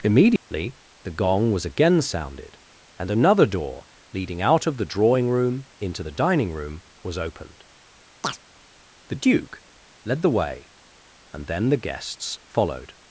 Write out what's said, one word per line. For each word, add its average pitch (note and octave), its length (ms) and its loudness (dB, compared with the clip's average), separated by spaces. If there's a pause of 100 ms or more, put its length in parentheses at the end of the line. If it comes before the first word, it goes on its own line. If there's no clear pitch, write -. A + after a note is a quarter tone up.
Immediately B2+ 720 2 (280)
the F#2 80 -8
gong G2 400 2
was F2+ 140 -2
again D#3+ 360 4
sounded, D2 560 -8 (400)
and F2+ 140 -4
another D#3+ 340 6
door D#2 400 -6 (280)
leading F#2 280 -6
out D3 260 2
of C#3+ 100 -4
the A2 80 -2
drawing A#2+ 440 2
room B2 360 -2 (140)
into F2+ 240 -6
the D#2 100 -8
dining B2+ 420 0
room D2+ 280 -8 (220)
was F2+ 160 -8
opened. E2 440 -10 (1500)
The - 80 -6
duke - 460 0 (420)
led C3+ 180 -2
the F3+ 80 2
way, D2+ 400 -2 (640)
and D2+ 140 -10
then F2+ 220 -2
the C#3+ 80 4
guests - 680 -10
followed. C#2+ 480 -4 (160)